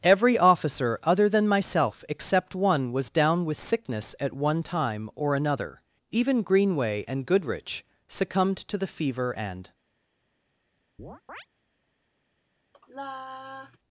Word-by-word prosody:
Every 200 +7 +6
officer 155 - +4
other 190 +6 +4
than 210 0 +3
myself 195 -6 +1
except 185 +5 -1
one 180 -10 +1
was 135 0 -3
down 165 +2 +3
with 155 -1 -4
sickness 130 - -5
at 140 - -3
one 150 +4 -1
time 115 -11 -4
or 145 -1 -1
another. 145 0 -3 0.3
Even 245 +2 +1
Greenway 180 - +1
and 135 0 -5
Goodrich 190 +9 -2 0.2
succumbed 190 0 -1
to 205 - -6
the 195 - -3
fever 130 -7 -4
and 95 -4 -8
160 Hz, 110 wpm, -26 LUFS, 135-195 Hz, 0.3 s, Every